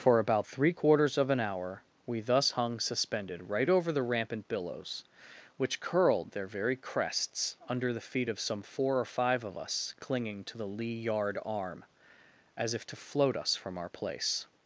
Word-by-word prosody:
For 125 -2 +8
about 110 -1 +3
three 145 +6 +3
quarters 150 -3 +5
of 140 -2 +3
an 135 -2 +4
hour 95 -2 -3 0.2
we 115 -2 -3
thus 125 +5 +5
hung 120 -1 -1
suspended 100 -5 -1
right 105 - +1
over 180 -2 +5
the 145 -4 +1
rampant 115 -3 -1
billows, - - -5 0.5
which - - 0
curled - - +3
their 100 -1 -5
very 105 +6 -1
crests - - -1
under 125 0 0
the 115 - -7
feet 125 -3 -1
of 110 - -3
some 110 -3 -2
four 135 +5 0
or 120 - 0
five 125 +2 +1
of 100 -3 -8
us - - -2
clinging 110 -6 -3
to 115 - -10
the 110 -3 -5
lee 115 +3 -5
yard 105 -3 0
arm, 100 -5 -5 0.7
as 115 0 -1
if 115 - -6
to - - -10
float 140 -4 +1
us - - +2
from 90 -2 -9
our 85 0 -6
place. - - -2
115 Hz, 185 wpm, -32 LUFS, 105-130 Hz, 0.7 s, For